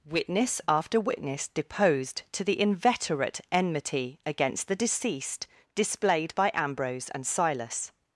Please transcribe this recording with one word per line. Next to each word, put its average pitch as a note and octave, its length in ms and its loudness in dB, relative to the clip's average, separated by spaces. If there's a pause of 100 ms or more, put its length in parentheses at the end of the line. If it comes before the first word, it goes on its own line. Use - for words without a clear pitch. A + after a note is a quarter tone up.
Witness F3 600 0
after D#3 320 2
witness C#3+ 480 -2
deposed D3 840 2
to - 120 -6
the G3 160 0
inveterate G3 800 2 (120)
enmity D3+ 760 0
against D3 420 -2
the G3 80 0
deceased G3 720 -4 (300)
displayed F3+ 580 0
by G3 220 2
Ambrose C3 540 -2
and C3 160 -8
Silas. C#3 680 -2 (240)